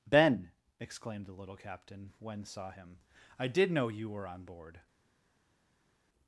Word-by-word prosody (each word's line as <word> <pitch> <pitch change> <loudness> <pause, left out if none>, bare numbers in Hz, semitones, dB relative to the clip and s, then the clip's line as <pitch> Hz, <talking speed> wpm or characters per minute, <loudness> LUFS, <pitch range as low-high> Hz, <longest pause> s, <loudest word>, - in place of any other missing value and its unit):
Ben!" 140 - +7 0.3
exclaimed 105 -3 -10
the 95 - -15
little 95 +1 -14
captain, 100 +1 -14
when 110 -2 -10
saw 95 -2 -10
him." 90 -1 -18 0.4
I 130 - 0
did 185 +9 +5
know 140 -8 +2
you 110 0 -7
were 100 -2 -8
on 90 +1 -12
board." 85 -1 -17
100 Hz, 145 wpm, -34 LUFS, 90-110 Hz, 0.4 s, Ben